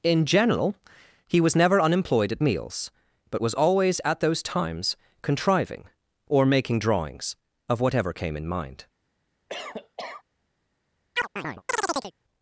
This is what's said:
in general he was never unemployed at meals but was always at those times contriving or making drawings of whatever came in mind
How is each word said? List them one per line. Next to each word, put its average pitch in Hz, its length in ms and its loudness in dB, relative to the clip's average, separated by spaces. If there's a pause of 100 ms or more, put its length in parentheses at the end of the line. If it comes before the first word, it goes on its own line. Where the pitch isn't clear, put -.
in 165 220 4
general 175 500 2 (520)
he 170 140 4
was 165 140 2
never 180 240 6
unemployed 160 520 2
at - 100 -4
meals 98 500 -2 (380)
but 110 140 -2
was 113 120 0
always 185 520 2
at 160 180 -2
those 160 220 0
times 90 520 -4 (280)
contriving 147 640 0 (420)
or 135 180 4
making 135 360 2
drawings 92 560 -2 (320)
of 117 120 -2
whatever 123 320 0
came 78 240 -4
in 76 100 -6
mind 80 380 -6 (3500)